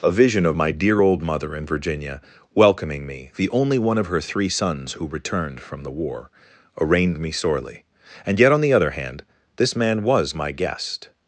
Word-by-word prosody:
A - - +5
vision 115 -8 +4
of 80 -1 0
my 80 -1 +1
dear 100 +7 +2
old 95 -3 +4
mother 75 -2 -4
in 75 0 -8
Virginia, 75 -1 -5 0.3
welcoming 70 -2 +3
me, 65 -2 -13
the 95 0 0
only 135 +2 +2
one 115 -1 +1
of 105 -4 0
her 85 - -1
three 95 +5 -2
sons 80 -9 -2
who - - -7
returned 75 -8 -5
from - - -13
the - - -9
war, - - -8 0.5
arraigned 90 0 +2
me 80 0 -5
sorely. 80 - -3 0.4
And 100 +2 0
yet, 130 +3 +9
on 150 - +4
the 145 -2 +3
other - - +4
hand, 65 0 -9 0.3
this 125 - +1
man 110 -2 +1
was 130 +5 +1
my 75 -2 -4
guest. 70 - -6
85 Hz, 195 wpm, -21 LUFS, 75-110 Hz, 0.5 s, yet